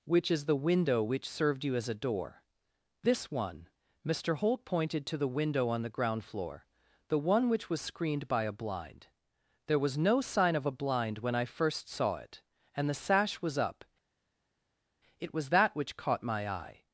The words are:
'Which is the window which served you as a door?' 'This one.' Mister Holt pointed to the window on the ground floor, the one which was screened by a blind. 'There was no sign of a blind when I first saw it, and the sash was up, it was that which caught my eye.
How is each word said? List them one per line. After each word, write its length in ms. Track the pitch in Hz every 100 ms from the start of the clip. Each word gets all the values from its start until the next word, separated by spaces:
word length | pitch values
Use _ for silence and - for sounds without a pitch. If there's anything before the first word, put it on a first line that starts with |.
'Which 280 | - 175 -
is 140 | 160
the 100 | 143
window 480 | 143 151 180 160 120
which 260 | 110 131 -
served 340 | - 151 135
you 120 | 139
as 120 | 123 117
a 80 |
door?' 480 | 107 135 101 73 - _ _ _ _ _ _
'This 260 | 226 247 -
one.' 380 | 139 98 82 85 _ _ _
Mister 320 | 147 160 -
Holt 300 | 156 214 247
pointed 400 | - 170 160 156
to 120 | 143 151
the 100 | 139
window 420 | 127 156 143 120
on 140 | 117
the 60 | 117
ground 340 | - 120 110
floor, 440 | - 104 85 73 _ _ _ _ _
the 100 | 151
one 300 | 156 214 254
which 200 | 226 -
was 120 | 165
screened 480 | - - 170 147 139
by 160 | 120
a 80 | 110
blind. 540 | 104 110 92 76 - - _ _ _ _ _ -
'There 120 | 151
was 180 | 143 139
no 240 | 170 254
sign 340 | - - 180
of 100 | 160
a 60 | 139
blind 480 | 127 139 127 113 107
when 160 | 120
I 100 | 120
first 440 | 120 - 160 - -
saw 260 | - 117
it, 280 | 82 57 - _ _ _ -
and 120 | 143
the 60 |
sash 460 | 143 - 196 208 -
was 180 | 170 139
up, 240 | 104 - - _ _ _ _ _ _ _ _ _ _ _ _ _
it 160 | 175
was 160 | 156 135
that 260 | 175 214
which 220 | 156 143 -
caught 260 | - 120
my 240 | 120 107 104
eye. 380 | 95 - - _